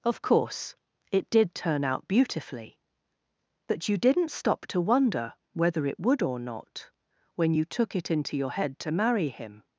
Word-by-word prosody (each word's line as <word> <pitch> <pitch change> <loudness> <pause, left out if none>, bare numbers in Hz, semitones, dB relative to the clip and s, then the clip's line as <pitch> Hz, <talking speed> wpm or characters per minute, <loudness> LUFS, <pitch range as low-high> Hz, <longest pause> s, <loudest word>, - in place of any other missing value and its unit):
Of 235 0 -1
course, - - +1 0.4
it 195 - +1
did 220 -6 +4
turn 155 -4 -1
out 130 -1 -2
beautifully; 160 - -1 0.9
but 165 - -2
you 205 -1 +2
didn't 295 - +3
stop - - -1
to 180 - +1
wonder 220 - +2 0.2
whether 170 -3 +1
it 140 - -3
would 250 +9 +2
or 125 -1 -2
not 120 -2 -10 0.5
when 165 -1 +2
you 155 0 +2
took 230 +4 -2
it 180 -3 -3
into 150 -2 -1
your 135 -1 -2
head 135 -2 -3
to 155 - -4
marry 210 -2 +2
him. 110 -4 -12
165 Hz, 170 wpm, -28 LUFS, 140-220 Hz, 0.9 s, did